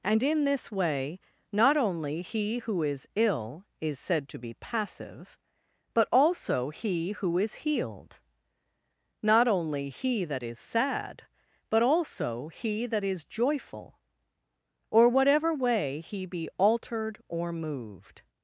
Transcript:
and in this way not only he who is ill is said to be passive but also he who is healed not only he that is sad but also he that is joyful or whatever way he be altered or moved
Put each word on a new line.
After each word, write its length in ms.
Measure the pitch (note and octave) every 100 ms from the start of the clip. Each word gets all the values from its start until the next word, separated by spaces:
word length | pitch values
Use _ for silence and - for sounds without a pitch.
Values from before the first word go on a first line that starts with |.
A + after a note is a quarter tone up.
and 200 | F#3+ G#3+
in 220 | C4+ D#4
this 260 | C#4+ C#4 -
way 480 | G3 E3+ C#3+ C3+ F3+ _ _ _
not 240 | G3+ B3
only 460 | D4+ A3+ E3+ D3 D#3+
he 380 | F3 A3 G#3 A#3+
who 240 | A3+ F#3
is 240 | D3+ C#3+ -
ill 500 | - A3+ C#3 A2 D#3 - _
is 180 | D#3+ C#3
said 300 | - E3 C#3+
to 100 | C3
be 140 | A#2
passive 840 | A#2 - A3+ G3+ - F#2 G#2 F3+ - _ _ _ _ _
but 140 | - -
also 580 | B3 D4+ F4+ - C3+ C3
he 420 | - A3 E3+ E3+
who 260 | G#3 F3+ E3+
is 280 | G#3 -
healed 540 | D4+ D4 A#2+ G2 D2+ - _ _ _ _ _ _ _ _ _ _
not 280 | G#3+ A3 A#3+
only 400 | F#3+ D#3+ D3 C#3
he 340 | - C4 A#3
that 160 | E3 C3+
is 160 | A#2+ A#2
sad 680 | - A#3 B3+ E3 - - - _ _ _ _
but 140 | A3
also 680 | A#3+ E4 D#4 - C#3 A#2 D3+
he 380 | - A3+ G#3+ A#3
that 180 | A3
is 220 | G3 F#3 -
joyful 720 | - B3 D4+ - G#2+ - _ _ _ _ _ _ _ _ _ _
or 200 | A3 A#3+
whatever 440 | B3 C4+ D4 D#4+
way 460 | D4+ B3 A3+ C#3+ D3
he 240 | D#3+ G3+
be 240 | F#3 F3+ D#3+ -
altered 600 | G3+ A3+ - A3+ A3 G#3 _
or 240 | E3+ E3+
moved 680 | E3+ D#3 C#3 A2 F#2+ G2+ - _ _